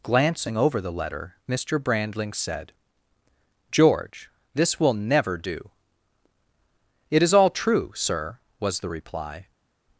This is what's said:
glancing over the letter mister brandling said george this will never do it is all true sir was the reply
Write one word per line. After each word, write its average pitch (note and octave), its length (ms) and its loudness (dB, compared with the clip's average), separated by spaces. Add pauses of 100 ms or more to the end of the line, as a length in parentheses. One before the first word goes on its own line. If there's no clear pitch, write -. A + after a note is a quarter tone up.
glancing B2+ 540 0
over B2 240 2
the F2+ 100 -6
letter D#2+ 440 -8 (120)
mister C3 320 -4
brandling G#2+ 540 -2
said D#2+ 400 -8 (960)
george - 580 2 (260)
this E3 240 0
will C3+ 160 4
never G#2+ 420 0
do E2+ 320 -8 (1400)
it D#3 100 4
is E3+ 140 4
all F#3+ 160 8
true G3+ 420 0
sir E2+ 460 -4 (200)
was G2 200 -2
the F#2 100 -6
reply D#2+ 600 -8 (540)